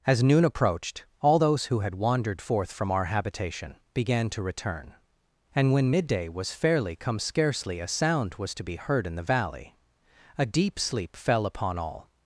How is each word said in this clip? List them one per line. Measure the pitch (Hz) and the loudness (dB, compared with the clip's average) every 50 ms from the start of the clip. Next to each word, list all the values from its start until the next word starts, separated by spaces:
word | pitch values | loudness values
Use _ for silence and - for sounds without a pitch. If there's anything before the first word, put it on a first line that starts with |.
| _ | _
As | - 135 113 123 | 4 4 6 6
noon | 135 143 160 170 | 6 8 6 6
approached, | 147 - - 127 101 85 - - - - - - _ _ _ | 4 4 2 2 2 2 0 -6 -10 -12 -12 -18 _ _ _
all | - 147 156 | 4 4 6
those | 170 160 151 151 135 - | 6 6 4 2 0 0
who | - 127 107 | -2 -2 0
had | 101 101 92 | 0 -2 -2
wandered | 95 104 117 127 123 110 110 98 - | 0 0 2 2 2 0 -2 -4 -6
forth | - - 120 104 92 - | -4 -2 0 0 0 -4
from | - - 107 95 | -4 -4 -2 0
our | 95 95 92 | 0 0 0
habitation, | 82 110 104 101 104 - - 98 87 - - 82 - - _ _ _ | 0 -2 -2 -2 -2 -6 -4 -6 -6 -6 -8 -12 -12 -14 _ _ _
began | _ 131 117 98 123 117 113 107 | _ -4 -2 0 0 0 0 -2
to | - - | -4 -4
return; | 95 92 87 - - 110 85 78 69 - - _ _ _ _ _ _ _ _ _ _ _ | -4 -4 -6 -4 -6 -6 -6 -6 -10 -16 -20 _ _ _ _ _ _ _ _ _ _ _
and | _ 143 135 135 | _ 2 4 4
when | 131 139 135 127 | 4 4 4 2
midday | 135 185 175 143 117 92 85 82 | 2 0 0 0 -2 -2 -2 -6
was | 82 90 95 - | -6 -6 -6 -6
fairly | - - - 160 165 151 110 87 82 | -4 0 0 2 2 2 0 -2 -6
come | _ - 131 113 104 | _ -4 -4 -4 -4
scarcely | - - - 160 156 151 131 - - 98 87 87 | -6 -2 0 2 2 2 0 -2 -4 -6 -6 -6
a | 87 | -6
sound | - - - 156 160 170 151 117 90 - | -6 -2 -2 0 0 0 0 -2 -4 -6
was | - 98 92 | -6 -8 -8
to | - - | -6 -8
be | 92 90 85 | -8 -8 -8
heard | - - - 143 131 95 | -8 -4 0 0 0 0
in | 87 82 | -2 -6
the | 87 | -6
valley: | 85 - 131 127 107 80 - 64 - - _ _ _ _ _ _ _ _ _ - - - - | -2 0 0 0 0 -2 -6 -10 -16 -18 _ _ _ _ _ _ _ _ _ -20 -20 -14 -4
a | - 143 | -2 -2
deep | 110 - 156 190 202 _ - | 0 2 2 0 0 _ -4
sleep | - - - 113 87 - - | -4 -2 -2 -4 -4 -6 -10
fell | - - - 123 113 107 | -4 0 2 2 2 2
upon | 98 - - 107 92 90 87 | -2 -4 -2 -4 -2 -2 -4
all. | 82 78 - - - _ _ _ _ | -6 -6 -8 -12 -18 _ _ _ _